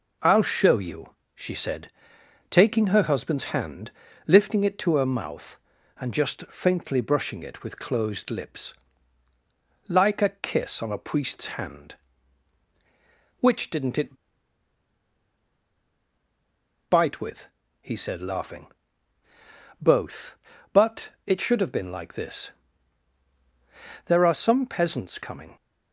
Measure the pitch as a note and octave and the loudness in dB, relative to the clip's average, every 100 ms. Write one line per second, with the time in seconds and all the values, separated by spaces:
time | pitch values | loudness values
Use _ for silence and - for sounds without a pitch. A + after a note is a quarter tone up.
0 | _ _ E3 G#3 - - F#3+ A#2 F2+ D#2+ | _ _ 4 4 2 4 4 4 -2 -10
1 | - _ _ - - B2 - D#2+ - _ | -14 _ _ -16 -10 -6 -4 -6 -10 _
2 | _ _ _ _ _ - G#3+ A3+ G#3 G#3 | _ _ _ _ _ 4 4 4 2 2
3 | E3 C#3 - C#3+ - C#3 E2 C#2+ G#2+ _ | 2 -2 -2 -4 -2 -4 -4 -8 -14 _
4 | - - - F#3 - G#3 G3+ - F3+ D3+ | -20 -14 6 6 6 -2 -2 -2 0 0
5 | C3 B2 D#2 D#2 - - _ _ _ - | 0 -2 -6 -12 -16 -20 _ _ _ -8
6 | B2 A2+ C#3 - - - F3+ F3+ - C3 | -4 -2 -2 -4 -16 -2 0 0 0 -2
7 | A2 C#3+ - F#2 C#2+ - A2+ - - A#2 | 2 0 0 -10 -12 -10 -12 -10 -4 -2
8 | A2 G2 - G#2+ D2 - - - _ _ | -2 -4 -6 -8 -8 -14 -18 -20 _ _
9 | _ _ _ _ _ _ _ _ - F3+ | _ _ _ _ _ _ _ _ 0 2
10 | G3+ G#3 G3+ _ - C#3+ - - A2 G#2 | 2 2 -2 _ -2 -2 -2 -6 -4 -6
11 | - D3 C3+ - - - E2+ C#2+ D2 - | -2 -2 -2 -8 -10 -8 -10 -10 -18 -20
12 | _ _ _ _ _ _ _ _ _ _ | _ _ _ _ _ _ _ _ _ _
13 | _ _ _ _ B3 A#3+ - D#3+ C3 C#3 | _ _ _ _ 2 2 -4 -4 -2 -2
14 | C3+ _ _ _ _ _ _ _ _ _ | -4 _ _ _ _ _ _ _ _ _
15 | _ _ _ _ _ _ _ _ _ _ | _ _ _ _ _ _ _ _ _ _
16 | _ _ _ _ _ _ _ _ _ E3+ | _ _ _ _ _ _ _ _ _ 2
17 | E3 - - - - _ _ _ - A2+ | 2 -2 -10 -10 -20 _ _ _ -8 -6
18 | - F2 F#2 F#2 - - C#2 _ _ _ | -6 -6 -4 -6 -6 -14 -18 _ _ _
19 | _ _ _ _ - - - _ D#3+ B2+ | _ _ _ _ -20 -20 -20 _ 4 4
20 | D#2+ - - - - - _ F#3+ A3 - | 2 -12 -18 -20 -20 -20 _ 4 4 0
21 | - _ - F#3 - A#3+ E3 A2+ F#2 F2+ | -18 _ -2 -2 0 0 0 -2 -4 -10
22 | F2 - - - - _ _ _ _ _ | -10 -10 -8 -10 -14 _ _ _ _ _
23 | _ _ _ _ _ _ _ - - - | _ _ _ _ _ _ _ -20 -20 -20
24 | - F3 F3 D#3+ - B3+ B3 - E3+ C3+ | 2 4 4 4 2 2 0 -2 0 -2
25 | - - - - D#2+ - _ _ _ | -8 -12 -12 -12 -14 -20 _ _ _